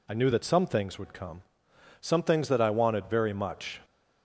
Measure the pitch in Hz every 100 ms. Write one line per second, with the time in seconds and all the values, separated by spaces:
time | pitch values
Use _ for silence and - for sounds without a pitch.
0 | - 107 127 113 - 170 185 110 98 -
1 | 95 - 90 85 - _ _ _ - -
2 | - 165 - 160 127 127 113 107 113 107
3 | 98 113 110 101 98 - - - _ _
4 | _ _